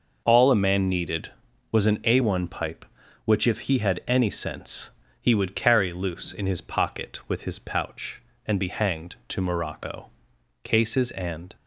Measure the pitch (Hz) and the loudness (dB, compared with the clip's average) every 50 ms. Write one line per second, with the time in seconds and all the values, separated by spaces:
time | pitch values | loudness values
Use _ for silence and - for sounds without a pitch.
0 | _ _ _ _ _ 117 117 120 127 139 127 104 98 95 98 98 95 95 92 87 | _ _ _ _ _ 4 6 6 6 6 4 4 4 2 2 2 2 2 0 0
1 | 87 78 82 82 - - - _ _ _ _ _ _ _ - 110 101 110 104 - | -2 -2 -4 -6 -6 -8 -16 _ _ _ _ _ _ _ 0 2 4 4 2 2
2 | - - 120 131 135 110 95 90 90 87 - - 78 80 82 _ - _ _ _ | 2 2 2 4 2 2 0 0 -2 -4 -4 -6 -6 -6 -6 _ -18 _ _ _
3 | - - - _ _ - 110 - - 120 107 - - - 139 120 104 101 90 - | -20 -20 -20 _ _ 2 2 4 4 0 0 0 -2 -2 0 0 2 0 -2 -2
4 | - - 123 131 120 101 - - - 90 69 - - - - - - - _ _ | -2 0 2 2 2 0 -2 -4 -6 -6 -8 -8 -4 -4 -4 -4 -4 -10 _ _
5 | _ _ _ _ _ 123 117 101 98 87 - - - 123 117 110 98 90 85 90 | _ _ _ _ _ 2 2 2 2 -2 -4 0 2 4 4 4 2 0 -4 -4
6 | 98 92 85 - - - - - 101 95 95 85 - - - - 90 - - - | -4 -4 -4 -6 -10 -10 -6 -4 -2 -2 -2 -2 -4 -4 0 0 0 0 -2 -10
7 | - - - - - - 95 - - 95 90 - _ - - 87 80 - - - | -10 -10 -12 -16 -4 -4 -4 -4 -2 -6 -6 -6 _ -4 -4 -4 -4 -4 -10 -12
8 | - - - - _ _ _ _ _ - 107 95 92 87 - - 110 98 85 80 | -12 -12 -12 -14 _ _ _ _ _ -2 -2 0 -2 -4 -2 -2 -2 0 0 -4
9 | 80 87 - _ _ _ - - 92 90 87 85 82 78 76 - - 85 - - | -8 -12 -14 _ _ _ -4 -2 0 0 0 -2 -2 -4 -8 -8 -10 -10 -10 -10
10 | - - - _ _ _ _ _ _ _ _ _ _ - - 110 117 - - 131 | -14 -18 -20 _ _ _ _ _ _ _ _ _ _ 0 2 2 2 2 0 -2
11 | 127 - - 95 92 87 82 80 87 95 - _ _ | -2 -2 -4 -6 -6 -4 -6 -6 -10 -14 -18 _ _